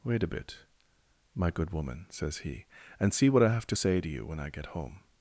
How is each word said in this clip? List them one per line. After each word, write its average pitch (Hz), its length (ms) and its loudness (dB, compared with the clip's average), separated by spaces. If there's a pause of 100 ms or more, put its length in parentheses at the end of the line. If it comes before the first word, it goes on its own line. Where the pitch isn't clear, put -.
"Wait 117 200 0
a 87 40 0
bit, - 380 -10 (680)
my 87 160 2
good 82 200 -2
woman," 78 380 -6
says - 300 -6
he, - 280 -10 (320)
"and 98 140 4
see 135 160 6
what 131 140 8
I 110 100 6
have 117 140 -2
to 104 100 0
say 92 260 4
to 80 80 -6
you 60 160 -6
when 78 140 -8
I 73 100 -6
get 73 180 -10
home." - 360 -10 (180)